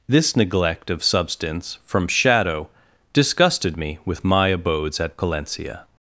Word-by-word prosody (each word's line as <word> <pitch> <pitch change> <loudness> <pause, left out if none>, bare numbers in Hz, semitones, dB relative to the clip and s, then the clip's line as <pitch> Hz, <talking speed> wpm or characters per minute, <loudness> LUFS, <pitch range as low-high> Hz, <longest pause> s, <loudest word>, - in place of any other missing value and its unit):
This 155 +4 +4
neglect 90 -7 0
of - - -4
substance 85 +2 -1
from 95 -3 -2
shadow 90 -6 +3 0.4
disgusted 145 - +3
me 75 -2 -7
with - - -6
my 95 0 +4
abodes 80 -4 -2
at 80 - -4
Palencia. 75 -5 -6
90 Hz, 130 wpm, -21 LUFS, 80-115 Hz, 0.4 s, This